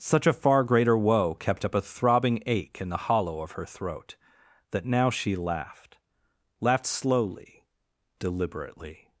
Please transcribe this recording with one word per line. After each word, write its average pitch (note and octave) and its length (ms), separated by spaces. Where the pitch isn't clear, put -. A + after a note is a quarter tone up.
Such - 220
a D#3+ 80
far C3+ 300
greater A#2 340
woe G#2 380
kept - 280
up G2+ 120
a G#2 40
throbbing A#2+ 680
ache G#2+ 340
in F#2 80
the E2+ 160
hollow F2 360
of D#2 100
her F2 160
throat - 480
that F#2+ 120
now B2 280
she G2+ 240
laughed, E2+ 640
laughed B2 280
slowly, - 800
deliberately. E2+ 920